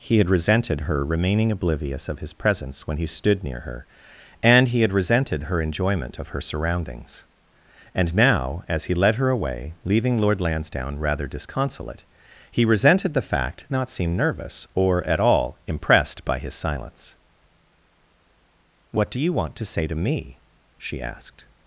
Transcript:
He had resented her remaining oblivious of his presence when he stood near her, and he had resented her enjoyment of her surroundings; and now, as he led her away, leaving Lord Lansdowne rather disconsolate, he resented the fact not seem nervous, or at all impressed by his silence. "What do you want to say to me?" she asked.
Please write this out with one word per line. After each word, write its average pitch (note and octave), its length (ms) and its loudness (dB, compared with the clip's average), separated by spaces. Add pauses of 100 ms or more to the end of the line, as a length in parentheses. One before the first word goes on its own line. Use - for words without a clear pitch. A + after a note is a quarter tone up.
He A2+ 140 2
had F#2 140 4
resented F2+ 500 2
her C#2+ 240 0
remaining F#2+ 460 0
oblivious D#2 580 -2
of D2 120 -6
his D2+ 120 -10
presence - 540 -4
when D#2 100 -4
he E2 80 -2
stood G2+ 380 0
near B1+ 160 -6
her, B1 260 -10 (560)
and B2 260 8
he A#2+ 140 2
had G#2+ 100 4
resented G2 520 2
her E2 180 -2
enjoyment D#2 560 -2
of D2 120 -10
her C#2+ 120 -6
surroundings; D#2 840 -4 (680)
and F2 220 0
now, F2+ 520 2
as D#2+ 180 -2
he F2 100 0
led G2 200 4
her C3 140 0
away, D2 540 -4
leaving A2 340 2
Lord G#2 240 2
Lansdowne D2+ 560 -2
rather D2 300 -2
disconsolate, - 800 -6 (440)
he A#2+ 160 2
resented C#3 480 4
the C#3+ 140 -2
fact C2+ 460 -4
not C3 180 -2
seem E2+ 260 -2
nervous, C3 600 -4
or F#2 320 2
at E2 100 2
all F2 480 2
impressed E2+ 580 0
by C2 140 -2
his C#2 160 -6
silence. - 640 -6 (1800)
"What G#2+ 180 0
do B2 80 -4
you E3 140 0
want F2 240 -2
to A2+ 80 -4
say D#2+ 240 0
to D#2 80 -2
me?" E2 420 -4 (400)
she - 240 -8
asked. - 440 -12 (200)